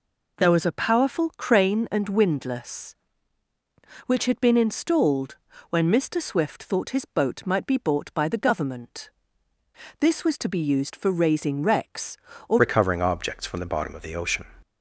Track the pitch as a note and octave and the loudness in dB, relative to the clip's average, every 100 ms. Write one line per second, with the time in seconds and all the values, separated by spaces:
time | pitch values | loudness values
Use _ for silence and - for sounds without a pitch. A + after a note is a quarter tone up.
0 | _ _ _ - F3+ E3+ E3+ - - A#3 | _ _ _ 0 4 4 0 -4 0 2
1 | C4+ - E4 - - A3 F#3+ G#3+ A3+ G#3+ | 2 0 -4 -4 4 4 4 0 0 -2
2 | G3+ G3+ G3+ D3 B2+ A#2+ - - - _ | 0 2 2 2 -2 -6 -8 -16 -18 _
3 | _ _ _ _ _ _ _ _ _ - | _ _ _ _ _ _ _ _ _ -18
4 | - B3+ B3 - A#3+ A#3 A3+ - - E4 | -2 0 0 2 4 4 2 -2 0 2
5 | E3+ C3+ C3+ - _ - - E3 E3 A3+ | 2 2 -4 -12 _ -20 -4 0 4 2
6 | - F4+ - F#3 D#3 - - F#3 - C4+ | 0 -6 -2 -2 -2 -6 -4 -4 -2 -6
7 | - - C3+ - F#3 G3 - C4+ - D3 | -4 -2 -2 -2 -4 -4 -2 -2 0 -2
8 | - - D#3 A3+ B3+ F#3+ C#3 B2 A#2+ - | -2 -4 -2 0 0 0 -4 -6 -14 -18
9 | - _ _ _ _ _ _ _ - - | -20 _ _ _ _ _ _ _ -20 0
10 | D#4 D#4+ E4 - G3 F3 D3+ C#3 C#3+ - | 0 2 -2 -2 -2 -2 0 0 -2 -4
11 | G3 F3 E3 D#3 D3 C#3 E3+ F3+ - - | -2 2 2 2 0 -2 0 0 -2 -14
12 | - - _ - - A#3 A#2+ A2 F#2 F2 | -14 -16 _ -20 -2 2 4 4 2 2
13 | F2+ F2 - - - F2 F2 D#2 D2+ D2 | 0 -2 -6 -8 -8 -8 -4 -4 -4 -10
14 | D#2+ E2+ F2 - - - _ _ | -10 -8 -4 -6 -8 -20 _ _